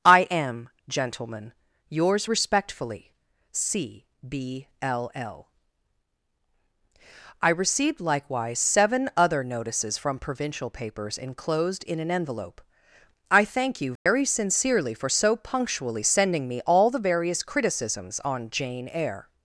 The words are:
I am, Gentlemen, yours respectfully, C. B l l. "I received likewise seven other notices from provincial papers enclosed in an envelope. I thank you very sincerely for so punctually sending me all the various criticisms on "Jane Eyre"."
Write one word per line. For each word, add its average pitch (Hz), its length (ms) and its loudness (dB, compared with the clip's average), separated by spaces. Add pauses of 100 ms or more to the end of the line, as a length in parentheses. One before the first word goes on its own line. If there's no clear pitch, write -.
I 180 180 10 (100)
am, 131 380 -2 (200)
Gentlemen, 117 640 -4 (340)
yours 180 400 0
respectfully, 190 880 -2 (400)
C. 110 540 -6 (220)
B 131 420 -8 (120)
l 123 320 -2
l. 107 360 -10 (1900)
"I 170 80 4
received 190 500 0
likewise 135 600 -2
seven 240 580 2
other 165 260 4
notices 113 540 -4
from 135 200 -2
provincial 143 520 -6
papers 107 480 -8
enclosed 160 680 -4
in 165 160 -4
an 160 120 -2
envelope. 127 500 -4 (680)
I 202 140 8
thank 254 380 -2
you 127 120 -2
very 214 320 2
sincerely 208 680 0
for 135 160 -4
so 214 260 2
punctually 147 680 -4
sending 175 440 2
me 123 200 -6
all 190 240 6
the 262 80 -2
various 175 440 0
criticisms 113 800 -4
on 123 300 -4
"Jane 123 380 -6
Eyre"." 131 420 -6 (140)